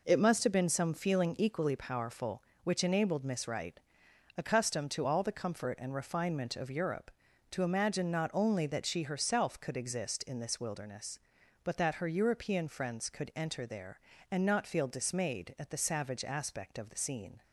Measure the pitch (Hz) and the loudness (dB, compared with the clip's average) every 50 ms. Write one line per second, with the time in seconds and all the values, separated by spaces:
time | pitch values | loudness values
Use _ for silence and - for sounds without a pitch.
0 | _ 156 175 139 196 226 233 - - 240 190 190 180 170 - - 175 165 156 - | _ 6 6 8 8 6 6 6 4 4 4 6 4 4 4 2 2 2 0 0
1 | - 196 190 185 175 165 165 - 208 220 - - 156 147 135 - - - 127 123 | 2 2 4 4 4 2 2 2 2 2 2 2 2 2 0 0 -4 -4 -2 -2
2 | 117 117 - - 127 110 98 - _ _ _ _ _ 170 175 - 180 175 185 202 | -2 -4 -4 -4 -4 -4 -4 -6 _ _ _ _ _ -2 0 2 2 2 4 2
3 | 214 196 165 143 131 135 127 - - - 113 107 85 87 - - _ _ _ _ | 2 2 0 -2 -2 -4 -4 -4 -4 -4 -4 -4 -6 -6 -10 -14 _ _ _ _
4 | - - - - _ _ _ - - - 214 226 220 - - 160 147 139 - - | -20 -20 -20 -20 _ _ _ -8 -2 4 4 4 4 4 0 -2 -2 -2 -2 0
5 | 143 139 151 175 196 220 202 - - 180 160 - - 127 - - 123 131 135 135 | 2 2 2 2 2 0 -4 -2 -4 -4 -4 -2 -2 -4 -2 -2 -6 -4 -4 -6
6 | 131 - - 170 170 180 165 143 123 117 - - 131 127 131 151 180 165 107 - | -6 -2 -2 0 0 0 0 -2 -2 -4 -4 -6 -6 -6 -2 -2 -2 -2 -2 -6
7 | - - - _ _ _ _ _ _ _ - - 185 175 180 196 208 214 190 190 | -10 -16 -20 _ _ _ _ _ _ _ -2 0 2 2 2 2 2 2 2 2
8 | 180 170 170 165 160 - - 175 208 226 214 180 156 143 151 - - - - 175 | 0 2 2 0 0 0 2 2 4 4 4 4 2 2 0 -2 -2 -2 -2 -2
9 | 156 131 151 135 - - 233 240 202 127 - - - - 131 131 120 123 123 120 | -2 -2 -4 -2 0 2 4 2 2 2 -2 -4 -6 -4 -4 -4 -4 -2 -4 -4
10 | 104 - - - - - 131 120 117 113 - - 123 113 104 98 104 104 101 104 | -2 -2 -4 -6 -4 -4 -4 -6 -4 -4 -4 -4 -4 -6 -6 -6 -10 -12 -12 -12
11 | - - - - _ _ _ _ _ _ _ _ _ 180 170 - 175 160 151 - | -12 -12 -12 -14 _ _ _ _ _ _ _ _ _ -4 0 2 2 2 2 0
12 | 185 165 160 185 214 233 233 233 - - 202 180 165 147 - - 135 123 117 113 | -2 0 2 2 2 2 2 0 -2 0 0 0 0 -2 -4 -4 -4 -4 -4 -6
13 | - - - - 151 - _ 156 160 156 - - 123 113 117 101 92 95 - - | -8 -8 -6 -6 -8 -6 _ -4 -4 -4 -2 -6 -6 -6 -6 -8 -8 -10 -14 -16
14 | _ - - - - _ 196 185 185 202 208 208 - - - 165 139 127 - 131 | _ -20 -20 -20 -8 _ 0 2 4 4 4 2 0 0 0 0 0 0 -2 -2
15 | - - - 185 185 156 123 95 87 - - - 147 - - 151 - - 165 151 | -2 0 0 0 0 0 -2 -4 -8 -10 -10 -12 -8 -8 -4 -2 0 0 0 -2
16 | 143 127 127 113 - - 139 147 - - - 107 95 _ _ 123 107 110 - - | -2 -2 -4 -6 -4 -4 -4 -4 -4 -6 -8 -8 -10 _ _ -10 -10 -8 -6 -6
17 | - - 139 113 95 87 - - _ _ | -4 -4 -4 -6 -8 -10 -14 -18 _ _